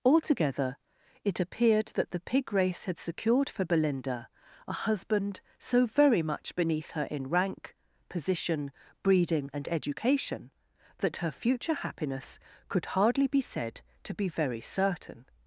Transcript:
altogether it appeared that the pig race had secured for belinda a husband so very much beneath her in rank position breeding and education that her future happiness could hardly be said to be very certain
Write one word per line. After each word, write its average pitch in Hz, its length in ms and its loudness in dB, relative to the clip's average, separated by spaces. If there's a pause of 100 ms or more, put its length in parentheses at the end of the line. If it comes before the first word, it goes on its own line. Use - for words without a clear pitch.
altogether 151 720 2 (460)
it 190 160 0
appeared 214 480 2
that - 220 0
the 180 100 -4
pig - 320 -2
race 185 340 0
had 185 140 -4
secured 240 520 0
for 185 160 -4
belinda 139 640 -2 (380)
a 185 60 -6
husband 202 680 -2 (160)
so 247 280 2
very 254 360 4
much - 340 -4
beneath 160 360 0
her 151 140 -2
in 135 220 -6
rank 180 480 -2 (320)
position 156 640 -2 (300)
breeding 170 500 2
and 143 160 -6
education 156 840 -2 (460)
that - 200 -2
her 165 140 -2
future 262 420 0
happiness 139 680 -6 (280)
could - 180 0
hardly 240 420 2
be 277 140 2
said - 400 -6 (220)
to 175 100 -6
be 196 140 -2
very 131 320 -2
certain - 680 -2 (200)